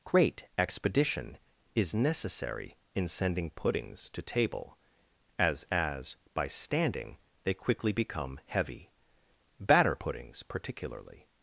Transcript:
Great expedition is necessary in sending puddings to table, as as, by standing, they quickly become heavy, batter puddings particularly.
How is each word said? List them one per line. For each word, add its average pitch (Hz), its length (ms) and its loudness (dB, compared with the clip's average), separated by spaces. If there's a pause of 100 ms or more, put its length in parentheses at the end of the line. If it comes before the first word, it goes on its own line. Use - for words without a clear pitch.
Great 156 420 4 (120)
expedition 92 800 0 (380)
is 101 200 2
necessary 78 800 0 (180)
in 92 120 0
sending 87 420 0
puddings - 600 -4
to - 120 -8
table, - 560 -2 (600)
as 80 340 2
as, 76 460 -2 (160)
by 73 140 -2
standing, 87 720 -2 (260)
they 95 100 0
quickly 110 400 0
become 69 540 -4
heavy, 71 440 -2 (680)
batter 123 360 6
puddings 62 480 -6
particularly. - 880 -10 (140)